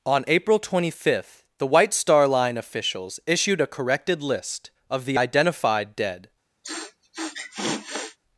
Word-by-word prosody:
On 135 0 +2
April 180 +7 +4
twenty 175 -6 -3
fifth - - -1 0.2
the 135 - -1
White 165 +9 +5
Star 150 -8 +5
Line 125 -3 +1
officials 95 -4 -5
issued 175 +4 +3
a - - +1
corrected 140 +5 -2
list 140 - -5 0.2
of 130 -1 -4
the 135 0 0
identified 120 -6 +1
dead. 95 +4 -5
140 Hz, 120 wpm, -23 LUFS, 125-170 Hz, 0.2 s, White